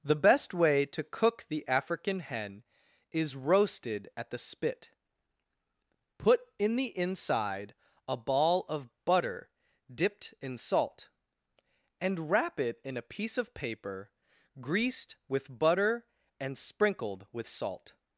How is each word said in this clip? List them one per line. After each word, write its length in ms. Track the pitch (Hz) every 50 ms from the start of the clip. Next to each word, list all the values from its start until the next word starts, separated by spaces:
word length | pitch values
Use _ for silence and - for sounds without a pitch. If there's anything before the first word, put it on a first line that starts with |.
| -
The 120 | 139 151
best 380 | 151 131 202 247 285 - - -
way 320 | 175 170 156 143 139 143
to 160 | - - - 147
cook 420 | _ - - 220 226 226 - -
the 200 | _ 151 151 -
African 540 | - 127 135 - - 175 - - 196 190 190
hen 420 | 147 - 135 113 107 101 98 104 _ _ _ _ _ _ _ _ _ _
is 240 | - 160 160 147 127
roasted 720 | 135 127 147 180 202 208 196 - - - 120 107 104 98 - _
at 140 | - 117 _
the 60 | -
spit. 540 | 120 - - - _ - 151 - _ - - _ _ _ _ _ _ _ _ _ _ _ _ _ _ _ _ _ _ _ _ _ _ _ _ _
Put 240 | _ - 208 247 240 - _ _
in 180 | - 202 214 226
the 220 | 254 269 247 -
inside 800 | 185 180 180 190 - - - 139 117 107 101 98 98 104 101 - _ _ _ _ _ _
a 100 | - 131
ball 480 | 120 110 - 131 139 151 165 180 185 175
of 220 | - 156 147 131 120 _ _ _
butter 440 | - 180 180 143 110 92 90 - _ _ _ _ _ _ _ _ - 127
dipped 400 | 120 165 202 - _ - - - _
in 160 | - 135 127
salt 520 | 117 - - 196 165 123 - _ - - _ _ _ _ _ _ _ _ _ _ _ _ _ _ _ _ _ _ _
and 320 | 190 190 196 170 160 147
wrap 280 | 180 226 320 349 _ -
it 200 | 131 120 113 _ _
in 140 | 135 131
a 40 | 120
piece 360 | - _ - - 208 226 -
of 160 | - 214 - _
paper 580 | - 147 117 110 _ - 101 98 95 101 _ _ _ _ _ _ _ _ _ _ 135
greased 580 | 120 120 165 214 240 254 247 - - - - _ _
with 320 | _ 131 135 - - 127 110
butter 460 | 156 160 175 185 202 214 233 240 _ _ _ _ _ _ _ _
and 180 | 135 135 135
sprinkled 680 | - - - - _ 208 208 190 - 120 104 98 95 101 _ -
with 140 | 117 113
salt. 480 | - - - 120 101 92 - _ - _ _ _ _ _